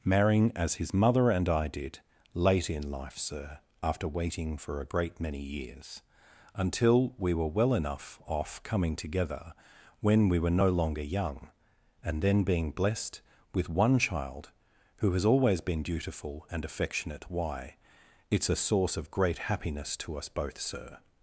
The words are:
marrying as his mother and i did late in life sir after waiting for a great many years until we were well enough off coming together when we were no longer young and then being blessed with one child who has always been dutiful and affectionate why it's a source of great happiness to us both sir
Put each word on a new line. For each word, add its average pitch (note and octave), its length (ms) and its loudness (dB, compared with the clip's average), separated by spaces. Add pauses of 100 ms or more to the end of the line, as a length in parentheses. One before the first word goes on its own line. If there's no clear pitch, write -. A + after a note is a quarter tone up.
marrying G#2+ 520 6
as E2+ 200 0
his - 180 -4
mother A#2+ 360 4
and F2+ 180 2
i D#2 200 2
did C#2+ 320 -8 (340)
late F2+ 380 2
in D2 180 -4
life C#2 300 -8
sir C#2+ 400 -10 (240)
after E2 240 -2
waiting D#2+ 500 -4
for D2 240 -6
a C#2 40 -6
great E2+ 340 -2
many D2 220 -4
years C2+ 600 -10 (540)
until A#2 640 4
we F2+ 160 2
were E2 240 0
well B2 160 4
enough D2 500 -4
off - 380 -6
coming E2+ 320 0
together D#2+ 580 -4 (460)
when G#2+ 280 6
we F2+ 120 4
were E2+ 240 4
no F#2+ 80 6
longer D#2+ 340 0
young D#2+ 460 -4 (520)
and D#2 200 -4
then G2 240 4
being E2 260 2
blessed - 500 -2 (320)
with F2 160 -2
one A2 300 4
child C#2 540 -4 (440)
who G2+ 160 2
has F#2 120 2
always A#2 340 4
been D#2+ 240 -2
dutiful D#2 680 -6
and D#2+ 160 -4
affectionate - 640 -6
why D#2 460 -6 (560)
it's - 180 0
a F2 60 2
source F#2+ 400 0
of - 160 -8
great F2+ 280 0
happiness D2+ 580 -6
to D#2 200 -8
us - 120 -8
both D2 320 -6
sir - 380 -12 (240)